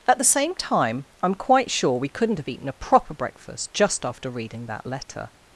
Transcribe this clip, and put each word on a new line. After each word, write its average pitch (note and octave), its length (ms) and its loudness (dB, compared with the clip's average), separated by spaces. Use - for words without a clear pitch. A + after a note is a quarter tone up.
At B3 100 4
the C#4 60 -2
same D4 320 2
time, C3+ 500 0
I'm F#3 140 0
quite - 360 2
sure C3+ 260 2
we C#3 120 -4
couldn't A3 280 -2
have C#3+ 120 -8
eaten C3 180 -8
a C3+ 60 -6
proper - 400 2
breakfast - 600 -10
just - 320 0
after B2+ 240 -6
reading A#2+ 360 -8
that G#2+ 200 -10
letter." A2+ 440 -10